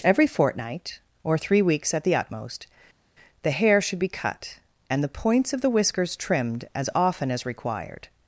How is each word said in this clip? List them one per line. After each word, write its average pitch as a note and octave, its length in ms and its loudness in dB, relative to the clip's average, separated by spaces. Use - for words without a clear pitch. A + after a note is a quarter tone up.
Every G#3 220 6
fortnight, C3 720 -2
or D#3+ 140 0
three G3 260 2
weeks E3 320 2
at D#3 120 -2
the F3+ 100 4
utmost, A2+ 520 -6
the D#3+ 80 0
hair G3+ 320 4
should F#3+ 160 -4
be F#3 100 0
cut, - 500 -6
and C#3 140 2
the - 180 -8
points A#3+ 300 2
of C4 80 -4
the C4+ 80 0
whiskers G#3 480 0
trimmed A#2+ 580 -2
as C3+ 220 -4
often F3+ 340 0
as B2 140 -4
required. A2+ 640 -8